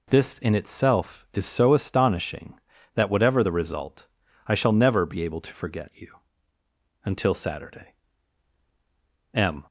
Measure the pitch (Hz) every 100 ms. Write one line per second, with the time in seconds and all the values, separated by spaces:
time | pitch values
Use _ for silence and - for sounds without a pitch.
0 | _ 135 131 - 117 104 - - 135 107
1 | - - _ - - - 123 147 - 131
2 | 131 87 - - - - _ _ _ -
3 | 101 101 117 131 101 85 82 78 71 -
4 | _ _ _ _ - 107 117 107 127 110
5 | 85 87 82 80 - - 82 80 73 _
6 | - - _ _ _ _ _ _ _ _
7 | - 95 101 90 - 76 73 - - _
8 | _ _ _ _ _ _ _ _ _ _
9 | _ _ _ 113 95 73 -